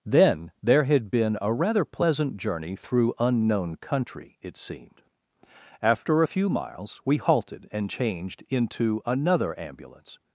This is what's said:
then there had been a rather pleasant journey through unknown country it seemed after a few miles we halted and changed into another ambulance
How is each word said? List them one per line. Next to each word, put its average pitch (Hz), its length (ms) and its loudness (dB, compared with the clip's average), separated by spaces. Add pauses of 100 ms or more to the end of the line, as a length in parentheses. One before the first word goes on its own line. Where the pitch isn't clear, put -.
then 110 460 4 (120)
there 131 220 4
had 127 260 2
been 110 320 2
a 104 120 0
rather 185 320 0
pleasant 151 520 -2
journey 87 380 -4
through 120 440 0
unknown 110 580 2
country - 640 -6
it 113 160 -12
seemed - 460 -14 (760)
after 151 420 2
a 160 40 4
few 190 240 -2
miles 82 560 -6
we 139 140 2
halted - 540 -2
and 107 180 -4
changed 92 580 -6
into 113 580 0
another 131 520 0
ambulance 69 600 -16 (160)